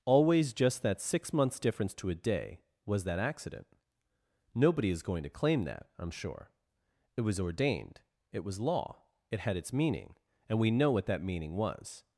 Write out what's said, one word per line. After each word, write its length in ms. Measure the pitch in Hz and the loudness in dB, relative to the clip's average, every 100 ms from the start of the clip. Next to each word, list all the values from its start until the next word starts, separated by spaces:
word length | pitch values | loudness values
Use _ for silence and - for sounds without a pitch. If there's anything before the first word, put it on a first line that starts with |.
Always 480 | - 135 156 165 147 | 6 6 8 4 2
just 280 | - 127 - | 4 2 4
that 180 | 110 98 | -2 0
six 320 | - 175 - | -2 -2 0
months' 280 | 160 131 - | 0 0 2
difference 340 | 120 - 101 | -2 0 -4
to 140 | - 95 | -2 -4
a 60 | |
day. 460 | 85 117 92 52 - _ _ - | -2 -2 -2 -4 -14 _ _ -2
Was 160 | 101 | -2
that 160 | 92 87 | 0 -2
accident? 480 | 120 156 82 - - _ _ _ _ _ _ _ _ | -2 -4 -12 -12 -16 _ _ _ _ _ _ _ _
Nobody 340 | 113 151 156 104 | 2 2 4 0
is 140 | 85 | 0
going 180 | - 87 | -2 -4
to 80 | 73 | -6
claim 340 | - 151 156 | -2 0 2
that, 280 | 76 50 - - | 0 -8 -14 -10
I'm 120 | 87 | -10
sure. 400 | - 90 - - _ _ _ _ _ _ - | -8 -8 -10 -16 _ _ _ _ _ _ -2
It 60 | |
was 160 | 107 95 | -2 0
ordained 640 | 90 85 139 87 50 - _ _ _ | -2 0 0 0 -6 -18 _ _ _
it 140 | - | -8
was 160 | 92 95 | -6 -4
law 420 | 127 175 - - _ _ _ | -2 -2 -6 -14 _ _ _
it 120 | 104 | -4
had 160 | 113 90 | -2 -4
its 160 | - | -2
meaning, 420 | 127 160 82 - - _ _ _ | 0 0 0 -8 -20 _ _ _
and 100 | 110 | 2
we 120 | 113 | 4
know 200 | 117 147 | 4 4
what 160 | 113 - | 4 0
that 160 | 90 | -2
meaning 340 | 92 87 78 90 | -2 -4 -4 -2
was. 480 | 107 - - - _ | -2 -4 -14 -18 _